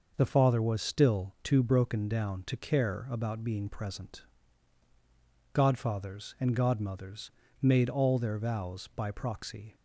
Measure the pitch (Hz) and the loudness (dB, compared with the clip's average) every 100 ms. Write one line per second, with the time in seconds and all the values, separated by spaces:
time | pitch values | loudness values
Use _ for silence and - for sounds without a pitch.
0 | _ - 135 143 131 120 113 110 - - | _ -2 2 6 6 4 2 -2 -4 4
1 | 139 104 92 _ - 139 117 127 120 110 | 4 4 -4 _ 2 2 6 4 4 -2
2 | 104 113 104 95 - - - 147 113 95 | -2 -2 -2 -6 -8 -10 0 0 0 -4
3 | 123 117 113 110 113 107 101 - 104 - | -6 -6 -4 -4 -4 -4 -6 -6 -8 -8
4 | 92 - - _ _ _ _ _ _ _ | -14 -18 -20 _ _ _ _ _ _ _
5 | _ _ _ _ _ - 139 131 123 101 | _ _ _ _ _ 2 2 2 -4 -4
6 | 98 98 - - 127 117 123 110 101 95 | -8 -12 -16 -2 0 2 0 0 -4 -6
7 | 95 107 - _ _ _ 131 127 123 139 | -10 -14 -18 _ _ _ 4 4 4 2
8 | 135 127 117 107 117 110 90 92 - - | 2 2 0 -2 -2 -4 -6 -8 -10 -6
9 | 104 101 127 104 - 107 107 _ | -6 -4 -8 -8 -10 -12 -16 _